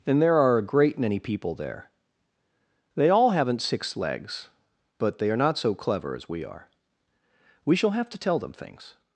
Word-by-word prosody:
And 140 +1 +3
there 165 0 +5
are 130 -5 +5
a 110 - -1
great 145 +7 +3
many 110 -7 -1
people 105 +1 -6
there. - - -10 1.1
They 145 - +4
all 235 +6 +6
haven't 125 - 0
six - - -3
legs, - - -7 0.5
but - - -2
they 105 - 0
are 110 - 0
not 150 +4 +2
so 105 - 0
clever 65 - -4
as 60 - -15
we 85 -1 -7
are. - - -15 0.9
We 160 - +4
shall 210 +3 +2
have 235 +2 -3
to 210 - -12
tell 180 -4 -1
them - - -11
things." - - -18
145 Hz, 190 wpm, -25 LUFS, 110-170 Hz, 1.1 s, all